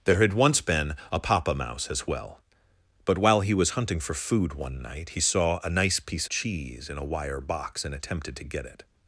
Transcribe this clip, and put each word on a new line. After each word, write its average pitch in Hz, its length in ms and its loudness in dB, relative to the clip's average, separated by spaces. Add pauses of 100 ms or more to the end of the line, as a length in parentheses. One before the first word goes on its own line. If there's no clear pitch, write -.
There 92 140 6
had 104 140 6
once 139 280 6
been 73 340 0 (160)
a - 80 0
Papa 87 340 2
Mouse 62 360 -6
as - 180 -4
well; 57 340 -6 (640)
but 92 120 4
while 107 240 6
he 101 120 2
was 92 180 4
hunting - 280 -2
for - 140 -6
food 90 400 0
one 65 280 -6
night 65 280 -10
he - 100 -6
saw 85 440 2
a 87 60 -4
nice 92 300 2
piece - 300 -6
cheese 67 640 -6
in 71 80 -8
a 71 60 -6
wire 71 360 -4
box, 71 440 -6
and 71 100 -6
attempted 73 420 -8
to 73 80 -12
get 71 220 -8
it. - 180 -20 (220)